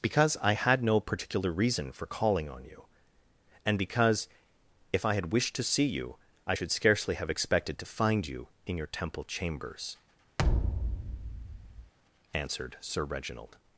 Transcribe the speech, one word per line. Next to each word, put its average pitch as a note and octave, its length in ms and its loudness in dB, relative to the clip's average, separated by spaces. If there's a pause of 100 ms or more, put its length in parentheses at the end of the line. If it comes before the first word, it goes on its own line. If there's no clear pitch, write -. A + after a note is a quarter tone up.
"Because D3+ 400 4
I G#2 120 4
had B2+ 300 4
no A2 160 6
particular F#2+ 520 -2
reason E2+ 400 0
for - 140 -10
calling F#2 440 2
on C2 160 -12
you; - 200 -18 (800)
and G#2 120 4
because, A2 500 2 (640)
if F#2 140 0
I G#2+ 80 2
had F2+ 200 0
wished - 220 2
to - 80 -2
see - 220 2
you, B1+ 320 -4 (300)
I F#2 80 2
should F#2 180 -2
scarcely G#2 440 2
have D#2+ 160 -6
expected - 480 0
to F#2 80 -10
find A2 400 2
you B1 220 -10 (180)
in F2+ 100 -4
your D#2 100 -4
Temple - 380 -6
chambers," - 720 -8 (2250)
answered C#2 480 -6
Sir - 240 -4
Reginald. C2+ 540 -10 (180)